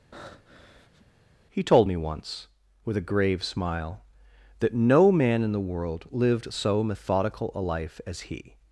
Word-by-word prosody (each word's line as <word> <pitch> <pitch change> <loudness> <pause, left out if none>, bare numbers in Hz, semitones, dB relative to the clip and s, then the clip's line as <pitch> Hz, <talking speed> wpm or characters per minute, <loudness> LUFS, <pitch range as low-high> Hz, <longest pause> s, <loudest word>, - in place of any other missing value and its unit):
He 195 - -4
told 110 - +6
me 95 - -2
once, 80 -2 -8 0.4
with 110 -2 -4
a 95 -5 -5
grave 95 -2 +1
smile, 85 0 -5 0.6
that - - -1
no 140 +12 +7
man 120 -8 +3
in 110 -1 -1
the 105 - -2
world 85 -3 -7
lived 120 -2 0
so 105 0 0
methodical 105 +1 -2
a 100 - -6
life 80 -4 -5
as - - -9
he. - - -12
100 Hz, 145 wpm, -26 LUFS, 85-115 Hz, 0.6 s, no